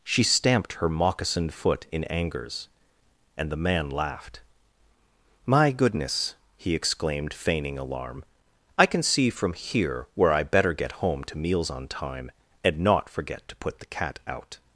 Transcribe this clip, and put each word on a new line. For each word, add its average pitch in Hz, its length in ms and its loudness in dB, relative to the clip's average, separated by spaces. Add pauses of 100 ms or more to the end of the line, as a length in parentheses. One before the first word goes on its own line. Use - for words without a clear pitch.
she - 200 0
stamped - 500 2
her - 160 0
moccasined 82 640 0
foot - 380 0
in 80 140 -4
angers, 76 640 -6 (720)
and 76 140 -4
the 76 40 -4
man 82 340 0
laughed: 71 520 -6 (1040)
"My 143 260 6
goodness!" 110 640 0 (220)
he 85 180 0
exclaimed 76 580 -2
feigning 71 440 -2
alarm, 67 460 -8 (540)
"I 185 80 10
can 180 180 2
see 131 260 4
from 95 240 -2
here 71 640 -2
where 87 160 6
I 76 120 4
better 95 300 4
get 73 200 -4
home 73 320 -2
to - 120 -10
meals 82 320 0
on 65 180 -8
time, 65 440 -10 (320)
and 80 160 2
not 92 300 2
forget - 380 -8
to - 80 -14
put - 240 -6
the - 60 -16
cat - 400 -8
out." - 340 -12 (160)